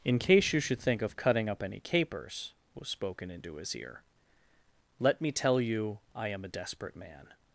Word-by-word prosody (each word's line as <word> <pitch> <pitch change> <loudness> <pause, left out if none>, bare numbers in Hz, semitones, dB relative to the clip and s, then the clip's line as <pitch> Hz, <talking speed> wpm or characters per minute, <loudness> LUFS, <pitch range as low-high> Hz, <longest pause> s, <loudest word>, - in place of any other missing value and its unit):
"In 125 -1 +3
case 190 +9 +7
you 155 - +4
should 130 -3 -1
think 120 -2 +1
of 110 - -3
cutting 115 -4 +3
up 100 - -5
any 100 +4 -7
capers," 170 -2 -1 0.2
was - - -14
spoken 90 -1 -5
into 85 -3 -12
his - - -4
ear, - - -12 1.0
"let 135 +3 +3
me 155 -3 -1
tell 130 -1 +4
you 110 -3 -2 0.2
I 110 - -4
am 100 -2 -6
a - - -10
desperate - - -8
man." - - -17
115 Hz, 190 wpm, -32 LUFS, 100-130 Hz, 1.0 s, case